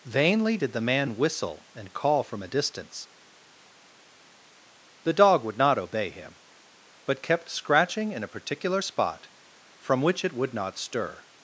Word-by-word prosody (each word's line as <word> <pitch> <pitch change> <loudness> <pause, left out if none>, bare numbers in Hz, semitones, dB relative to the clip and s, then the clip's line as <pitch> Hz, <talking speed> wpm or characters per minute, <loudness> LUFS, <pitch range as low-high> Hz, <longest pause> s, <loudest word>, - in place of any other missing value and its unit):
Vainly 190 - +3
did 140 - -2
the 115 -2 -4
man 125 -1 +1
whistle 155 +5 -2
and 100 -5 -15
call 145 -2 +2
from 110 -4 -10
a 95 - -10
distance: 90 - -4 1.9
the 165 - +1
dog 190 - +7
would 110 +2 -7
not 140 0 +5
obey 110 -1 -3
him, - - -16 0.6
but 135 - -2
kept 165 +1 0
scratching 180 +8 +2
in - - -6
a - - -11
particular 185 +6 -3
spot 195 0 -3 0.5
from 135 +1 0
which 180 +3 +2
it 185 - -1
would 130 +1 -3
not 95 -3 -5
stir. - - -6
145 Hz, 150 wpm, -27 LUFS, 120-180 Hz, 1.9 s, dog